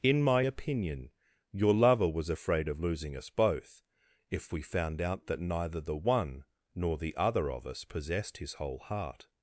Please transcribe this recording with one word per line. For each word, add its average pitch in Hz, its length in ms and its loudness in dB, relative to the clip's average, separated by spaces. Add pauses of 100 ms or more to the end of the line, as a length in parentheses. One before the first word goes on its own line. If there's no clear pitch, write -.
In 143 200 4
my 127 180 6
opinion 104 720 -2 (400)
your 104 220 4
lover 113 360 6
was 80 200 -2
afraid 80 400 0
of 73 100 -4
losing 78 380 -2
us - 120 -12
both, 95 520 0 (480)
if - 240 -6
we 80 80 -4
found 80 400 -4
out 90 260 -4
that 73 140 -4
neither 85 400 -2
the 78 160 -4
one 80 480 0 (280)
nor 85 240 0
the 80 200 -4
other 90 340 0
of 62 160 -8
us 65 160 -10
possessed 82 540 -6
his - 160 -10
whole 69 260 -6
heart. 98 500 -8 (140)